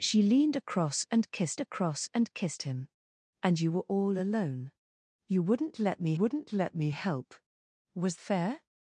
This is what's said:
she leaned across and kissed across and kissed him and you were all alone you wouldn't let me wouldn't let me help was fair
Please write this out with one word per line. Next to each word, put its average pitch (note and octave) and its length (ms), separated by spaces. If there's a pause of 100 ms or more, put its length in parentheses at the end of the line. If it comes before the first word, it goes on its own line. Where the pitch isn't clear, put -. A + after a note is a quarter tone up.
she G#3+ 220
leaned C#4 320
across E3 560
and A3+ 180
kissed - 320
across E3+ 540
and A#3 180
kissed - 320
him C3 260 (540)
and F3 180
you E3 120
were F3+ 160
all G3 300
alone F#3 520 (560)
you F#3 160
wouldn't A#3+ 380
let G3+ 200
me D#3+ 140
wouldn't A3 400
let F#3 220
me D3+ 140
help D3 460 (580)
was F3 240
fair G3+ 480 (180)